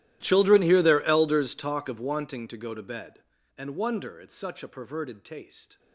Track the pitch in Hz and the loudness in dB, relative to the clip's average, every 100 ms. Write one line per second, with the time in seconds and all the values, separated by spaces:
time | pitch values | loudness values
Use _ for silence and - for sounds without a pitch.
0 | _ _ - 185 196 208 170 185 160 147 | _ _ 2 4 6 6 8 6 6 4
1 | 160 156 156 151 131 - 147 147 135 113 | 4 4 4 2 0 -6 -4 -4 -6 -6
2 | 127 147 147 127 113 117 117 110 101 120 | -4 -4 -6 -10 -10 -10 -10 -10 -10 -12
3 | 82 _ _ _ _ - 139 147 226 226 | -12 _ _ _ _ -14 -10 -4 -4 -4
4 | 127 82 92 - 190 - - - 113 156 | -6 -14 -14 -10 -10 -10 -14 -14 -10 -8
5 | 143 107 - 151 - - - - _ | -8 -10 -14 -16 -16 -20 -20 -20 _